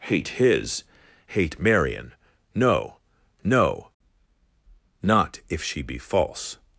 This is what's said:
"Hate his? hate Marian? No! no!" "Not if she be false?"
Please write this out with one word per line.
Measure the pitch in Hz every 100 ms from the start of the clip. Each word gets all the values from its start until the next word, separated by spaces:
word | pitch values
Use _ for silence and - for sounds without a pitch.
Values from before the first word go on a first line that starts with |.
"Hate | - 90 - -
his? | 127 90 53 - - _ _ _ _
hate | 107 80 -
Marian? | 101 107 69 50 60 - _ _ _
No! | - 123 78 53 - _ _ _ _
no!" | - 127 82 50 - _ _ _ _ _ _ _ _ - _ _
"Not | 95 107 76 - _
if | 78
she | - 78
be | 62 62
false?" | - 98 - - - - _